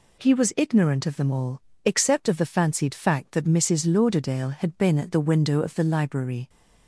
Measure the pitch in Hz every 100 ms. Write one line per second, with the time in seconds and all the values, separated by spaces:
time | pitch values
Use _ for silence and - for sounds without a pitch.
0 | _ _ 262 262 240 - 311 220 165 139
1 | 156 147 139 131 127 135 - - 208 -
2 | - 294 - 160 165 - 165 - 143 -
3 | - 143 - 160 156 165 - 165 165 180
4 | 233 175 135 131 131 139 175 - 190 147
5 | - 165 147 160 151 147 156 - 160 160
6 | 147 139 127 123 127 _ _ _